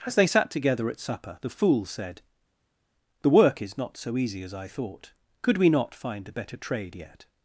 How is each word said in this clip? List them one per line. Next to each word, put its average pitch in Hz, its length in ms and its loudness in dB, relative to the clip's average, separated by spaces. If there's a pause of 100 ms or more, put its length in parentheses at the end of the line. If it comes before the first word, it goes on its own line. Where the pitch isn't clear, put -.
As - 120 -10
they 196 120 6
sat - 240 2
together 127 400 -2
at - 120 -8
supper, 87 400 -10
the 127 80 -8
Fool 135 360 2
said, 92 360 -12 (1000)
"The 143 80 4
work 165 320 6
is 101 160 -10
not 127 200 -8
so 120 180 -6
easy 104 280 -4
as 92 100 -12
I 95 140 -10
thought. - 440 -10 (300)
Could 226 160 2
we 180 100 6
not 147 260 4
find 104 340 -8
a 101 100 -10
better 110 180 -10
trade 101 400 -6
yet?" - 320 -16 (200)